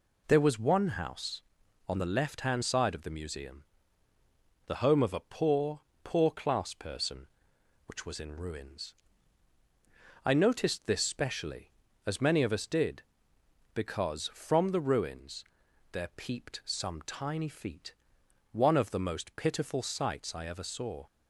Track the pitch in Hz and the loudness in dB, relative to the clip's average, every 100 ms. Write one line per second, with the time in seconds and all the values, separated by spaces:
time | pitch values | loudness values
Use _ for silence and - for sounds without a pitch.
0 | _ _ - 151 147 110 117 190 196 90 | _ _ 6 8 8 4 2 4 2 -2
1 | 71 65 - - _ _ _ _ - 95 | -6 -6 -10 -10 _ _ _ _ -4 -2
2 | 90 104 147 - 131 123 117 127 117 82 | 0 0 -2 -2 -2 0 2 2 2 0
3 | - 78 78 - 67 69 - _ _ _ | -8 -8 -8 -8 -10 -12 -20 _ _ _
4 | _ _ _ _ _ _ - - 131 151 | _ _ _ _ _ _ -8 2 4 6
5 | 113 90 _ - 160 143 147 147 _ _ | 4 0 _ -2 2 2 0 -6 _ _
6 | - 170 160 - - 120 90 - 80 67 | -2 4 4 2 0 0 -2 -8 -10 -4
7 | - 65 67 _ _ _ _ _ - - | -6 -6 -16 _ _ _ _ _ -16 -12
8 | - 80 78 76 90 76 67 - - _ | -10 -8 -10 -8 -8 -8 -12 -14 -14 _
9 | _ _ _ _ _ _ _ _ _ - | _ _ _ _ _ _ _ _ _ -20
10 | - - - 143 208 247 - - - 98 | -20 -4 2 6 4 4 0 -2 0 0
11 | - - 139 - 78 65 - _ _ _ | 0 -2 -4 -2 -6 -10 -14 _ _ _
12 | - 98 139 165 120 104 - 160 110 69 | -6 2 4 4 4 0 0 0 0 -2
13 | _ _ _ _ _ _ _ - 107 - | _ _ _ _ _ _ _ -4 -4 -2
14 | 85 76 - - - 156 190 185 139 127 | -2 -2 -8 -10 2 4 4 0 2 2
15 | 76 65 67 - - _ _ _ _ 92 | 2 -6 -14 -16 -16 _ _ _ _ -6
16 | 87 - - 120 - - - - 95 80 | -6 -8 -6 -6 -8 -14 -8 -4 -4 -6
17 | - - 139 160 156 - 98 78 - _ | -10 -6 -4 -2 -4 -6 -10 -10 -16 _
18 | _ _ _ _ _ 107 135 156 110 95 | _ _ _ _ _ 4 6 6 4 0
19 | 92 80 - - 160 - 151 147 - - | 0 -4 -8 -2 -2 0 -2 -4 -4 -2
20 | 131 71 - 82 82 87 - - 120 78 | -2 -2 -8 -8 -6 -8 -8 -6 -6 -8
21 | 71 _ | -12 _